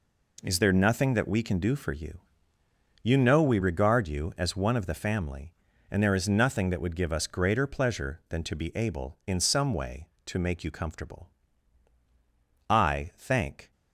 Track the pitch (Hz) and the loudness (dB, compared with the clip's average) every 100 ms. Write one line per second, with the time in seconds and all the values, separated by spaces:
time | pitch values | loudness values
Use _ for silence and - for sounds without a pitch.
0 | _ _ _ - 104 92 104 95 98 - | _ _ _ -12 -4 2 4 6 4 4
1 | 135 113 82 107 113 92 101 143 - 73 | 2 2 2 -2 0 0 0 -2 -4 -8
2 | 78 - _ _ _ _ _ _ _ _ | -10 -14 _ _ _ _ _ _ _ _
3 | 110 135 123 151 135 110 90 82 104 120 | 2 4 6 6 6 4 2 2 2 2
4 | 85 73 80 - 87 - 101 123 90 82 | 0 -4 -6 -4 -4 -2 -2 -2 -4 -6
5 | 104 110 78 67 71 _ _ _ _ 101 | -4 -4 -4 -10 -16 _ _ _ _ 0
6 | 104 95 95 101 127 - 92 87 87 85 | 2 2 2 2 2 2 -2 -2 -4 -4
7 | 85 78 - - 90 110 139 - 127 101 | -2 -2 -4 0 0 0 -2 -2 -2 -2
8 | 69 76 _ 82 78 76 82 - 113 73 | -8 -8 _ -8 -6 -6 -6 -4 -4 -4
9 | 65 - - 92 - 143 143 87 64 64 | -10 -10 -4 0 2 0 0 -2 -6 -10
10 | - _ - 92 87 87 82 - 80 - | -18 _ -8 -2 -2 -2 -6 -6 -8 -8
11 | - - - _ _ _ _ _ _ _ | -14 -14 -18 _ _ _ _ _ _ _
12 | _ _ _ _ _ _ - 110 85 71 | _ _ _ _ _ _ 0 2 4 0
13 | 78 _ - 131 71 - - _ _ | -6 _ -4 -2 -2 -8 -20 _ _